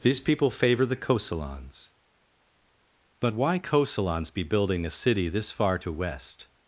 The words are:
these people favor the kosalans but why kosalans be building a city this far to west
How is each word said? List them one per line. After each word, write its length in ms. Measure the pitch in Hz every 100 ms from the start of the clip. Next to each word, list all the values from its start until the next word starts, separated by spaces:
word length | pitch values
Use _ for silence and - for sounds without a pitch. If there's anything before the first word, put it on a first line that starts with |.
these 180 | 123 135
people 300 | - 151 135
favor 360 | - 123 120
the 100 | 127
kosalans 960 | 127 - 120 - 82 71 67 65 - - _ _ _ _ _ _ _ _ _ _ _ _ _
but 160 | 120
why 260 | 110 143 180
kosalans 720 | - 147 139 - 95 82 80
be 120 | -
building 420 | 85 107 98 90
a 60 | 82
city 380 | - 127 104 87
this 220 | 98 107
far 280 | - 101 92
to 160 | 90
west 560 | 80 90 69 - - - _